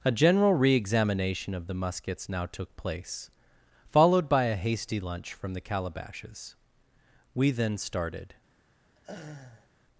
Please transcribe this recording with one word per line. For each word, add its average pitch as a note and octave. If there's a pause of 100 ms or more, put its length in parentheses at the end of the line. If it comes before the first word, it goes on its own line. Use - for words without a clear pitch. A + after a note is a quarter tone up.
A C3
general F3+
re C3+
examination G2
of F2
the F#2
muskets F#2
now F2+
took -
place,. - (580)
followed E3+
by C3+
a A2+
hasty G#2+
lunch F2
from F#2+
the F#2
calabashes: - (800)
we C3+
then A2+
started. F2+ (1600)